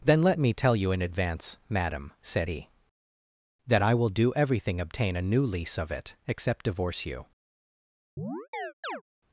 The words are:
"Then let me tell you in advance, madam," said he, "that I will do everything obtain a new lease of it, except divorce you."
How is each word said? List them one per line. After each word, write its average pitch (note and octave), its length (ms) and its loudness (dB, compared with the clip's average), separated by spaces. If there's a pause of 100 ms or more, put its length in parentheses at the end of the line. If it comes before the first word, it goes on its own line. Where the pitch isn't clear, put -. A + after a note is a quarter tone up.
"Then D3+ 180 6
let E3+ 180 4
me B2+ 140 4
tell B2 220 2
you F#2+ 160 2
in F#2 100 0
advance, F2 560 -2 (120)
madam," E2 420 -2 (100)
said - 280 -2
he, D#2+ 220 -8 (960)
"that A2 140 6
I A2 120 4
will A#2+ 160 2
do A2 240 2
everything A#2 460 0
obtain F2+ 360 -2
a F2 60 -2
new A2+ 240 2
lease F2+ 320 -2
of D#2 140 -4
it, - 240 -10 (120)
except - 380 -2
divorce F2+ 400 -2
you." C2 200 -8 (2000)